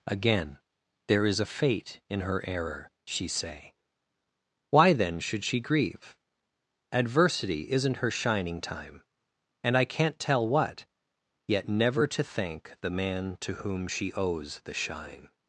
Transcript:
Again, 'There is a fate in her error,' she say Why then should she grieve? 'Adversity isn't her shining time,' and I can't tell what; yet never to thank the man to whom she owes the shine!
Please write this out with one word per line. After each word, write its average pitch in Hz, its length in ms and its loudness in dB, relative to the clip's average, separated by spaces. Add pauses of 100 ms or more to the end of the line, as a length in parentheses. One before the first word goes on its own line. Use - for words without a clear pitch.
Again, 98 520 0 (480)
'There 104 180 6
is 101 140 2
a 104 60 0
fate - 640 -2
in 101 120 -2
her 92 260 -2
error,' 82 440 -6 (140)
she - 220 -6
say - 460 -8 (960)
Why 165 240 8
then 87 260 0
should 101 240 -4
she - 160 -2
grieve? 131 560 -2 (760)
'Adversity 120 800 2
isn't 131 260 2
her 117 140 0
shining 92 500 0
time,' 73 420 -10 (600)
and 123 140 4
I 127 80 6
can't 156 340 -2
tell 123 280 2
what; 139 380 0 (640)
yet 98 200 2
never 113 400 4
to - 160 -2
thank 85 580 -6
the 92 80 -2
man 92 520 -2
to 95 140 -6
whom 92 320 -4
she 92 280 -6
owes 82 520 -4
the - 80 -10
shine! 73 560 -8 (180)